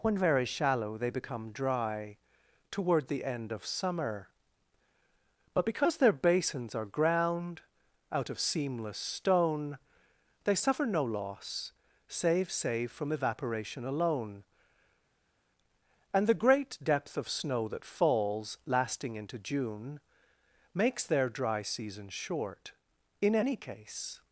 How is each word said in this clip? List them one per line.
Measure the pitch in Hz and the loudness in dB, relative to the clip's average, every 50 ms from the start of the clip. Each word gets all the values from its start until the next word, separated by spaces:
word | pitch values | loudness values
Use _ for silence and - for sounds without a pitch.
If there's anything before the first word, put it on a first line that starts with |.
When | - 220 214 | 2 2 2
very | 190 190 165 147 131 127 | 4 4 6 6 4 2
shallow | - - - 147 139 135 120 107 107 110 | 0 -2 0 2 2 4 2 0 -2 -4
they | 107 120 120 | -2 -2 -2
become | 117 131 - - 135 113 110 110 | -2 -4 -4 -4 -8 -6 -6 -8
dry | 107 127 135 131 131 123 117 110 107 107 107 107 104 _ _ _ _ _ _ _ _ _ _ _ | -6 -2 0 0 2 2 0 -2 -2 -4 -6 -10 -12 _ _ _ _ _ _ _ _ _ _ _
toward | - - 180 175 175 160 135 | -6 -2 2 4 4 4 4
the | - 147 127 - | 0 -4 -2 -2
end | 135 123 117 113 107 | -4 -4 -4 -4 -6
of | 110 104 - | -6 -6 -6
summer; | - - - - 185 180 170 147 117 107 101 95 _ _ _ _ _ _ _ _ _ _ _ _ _ _ _ _ _ _ _ _ _ _ _ _ _ _ | -6 -4 -2 -2 -2 0 0 -2 -2 -4 -4 -10 _ _ _ _ _ _ _ _ _ _ _ _ _ _ _ _ _ _ _ _ _ _ _ _ _ _
but | - 180 | 0 0
because | 226 220 - 285 349 294 | 0 0 2 0 0 4
their | - 277 226 | 6 6 6
basins | 170 135 - 175 175 185 - - - 135 120 110 - | 6 6 4 4 4 4 2 0 -4 -4 -6 -4 -4
are | 120 110 | -4 -4
ground | 101 - 147 156 165 170 170 170 170 170 170 175 175 170 - _ _ _ _ _ _ _ _ _ _ | -4 0 2 2 4 4 4 2 0 0 -2 -4 -8 -10 -12 _ _ _ _ _ _ _ _ _ _
out | - 143 127 - | -4 -4 -4 -4
of | 123 - | -4 -4
seamless | - - - 165 147 139 131 117 110 107 98 | -4 -2 -2 -2 -2 -2 -4 -6 -6 -8 -8
stone | - - - - - _ 190 185 180 175 160 156 151 151 147 143 - _ _ _ _ _ _ _ _ _ _ _ _ _ | -8 -8 -8 -10 -2 _ 4 4 6 4 4 2 -2 -4 -6 -8 -12 _ _ _ _ _ _ _ _ _ _ _ _ _
they | - 196 | 0 0
suffer | - - 269 262 - 294 | 2 2 0 2 2 0
no | 240 196 160 139 | 0 2 2 2
loss | 117 110 101 101 98 101 - - - - - - - _ _ _ _ _ _ _ | 2 0 -2 -4 -6 -8 -10 -12 -10 -10 -8 -10 -10 _ _ _ _ _ _ _
save | _ - - - 170 165 185 185 180 | _ -8 0 2 2 2 2 0 -2
save | - - - 139 117 117 123 123 - | -4 -4 -2 0 0 0 -2 -4 -4
from | - 151 143 | -6 -4 -2
evaporation | 156 139 131 120 110 - 143 120 117 110 107 - - 135 120 | -2 0 0 -2 -2 -2 -4 -4 -2 -4 -4 -6 -8 -6 -6
alone; | 131 139 151 170 170 156 131 113 104 101 98 98 _ _ _ _ _ _ _ _ _ _ _ _ _ _ _ _ _ _ _ _ _ _ _ _ _ _ _ _ _ _ _ _ _ - | -4 -2 0 2 2 2 0 -2 -6 -10 -12 -16 _ _ _ _ _ _ _ _ _ _ _ _ _ _ _ _ _ _ _ _ _ _ _ _ _ _ _ _ _ _ _ _ _ 2
and | 196 208 | 2 4
the | 208 226 160 | 4 2 4
great | 202 254 262 285 269 _ - - | 6 6 6 4 4 _ -12 -4
depth | 135 160 147 143 - - - | 2 2 2 2 0 -4 -6
of | 151 120 | -6 -4
snow | - - - - 147 131 117 113 | -4 -6 -4 -2 0 0 0 0
that | 107 101 - - | -2 -4 -8 -8
falls, | - - - 175 156 131 110 104 101 104 110 107 - - _ _ | -12 0 4 4 4 6 4 2 0 -2 -4 -6 -8 -12 _ _
lasting | - 127 127 127 120 - - - 120 113 | 0 2 2 2 0 -4 -6 -6 -6 -6
into | 107 107 98 - | -6 -8 -8 -10
June, | 110 101 - 139 143 131 113 107 104 110 135 147 143 _ _ _ _ _ _ _ _ _ _ _ _ _ _ _ | -10 -6 -2 -2 0 0 -2 -4 -6 -8 -10 -12 -12 _ _ _ _ _ _ _ _ _ _ _ _ _ _ _
makes | 170 208 254 - - - | 0 0 0 0 -2 0
their | - 160 139 131 | 2 2 4 4
dry | 123 113 - 131 113 110 107 | 2 0 -2 0 0 0 -2
season | 104 - - - 110 107 95 104 101 | -2 -4 -6 -6 -6 -8 -8 -10 -12
short | 98 - - - - 185 151 113 98 90 _ _ - _ _ _ _ _ _ _ _ _ _ | -10 -10 -10 -6 -4 -2 -2 -2 -4 -6 _ _ -20 _ _ _ _ _ _ _ _ _ _
in | 202 208 220 | 2 4 4
any | 220 214 269 269 | 4 2 0 -2
case. | - - 131 101 110 107 - - - - - - - _ _ | -4 -6 -12 -12 -12 -12 -14 -12 -10 -10 -10 -12 -14 _ _